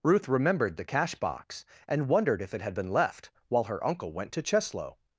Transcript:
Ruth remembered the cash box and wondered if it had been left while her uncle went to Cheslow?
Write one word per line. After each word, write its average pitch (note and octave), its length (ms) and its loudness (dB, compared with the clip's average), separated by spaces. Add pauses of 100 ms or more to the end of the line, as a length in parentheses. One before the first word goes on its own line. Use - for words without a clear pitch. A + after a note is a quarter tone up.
Ruth F#3 240 4
remembered C3 500 2
the F2+ 80 -8
cash D3+ 320 -2
box - 500 -6 (200)
and C#3+ 220 0
wondered C3+ 340 4
if F#2+ 120 -6
it G2 80 -4
had G2+ 120 -4
been F#2 200 -4
left C3 400 0 (160)
while A#2+ 160 2
her G2+ 200 -6
uncle A#2 300 -2
went F#2+ 220 -6
to D#3 100 -4
Cheslow? G#2 540 -2 (220)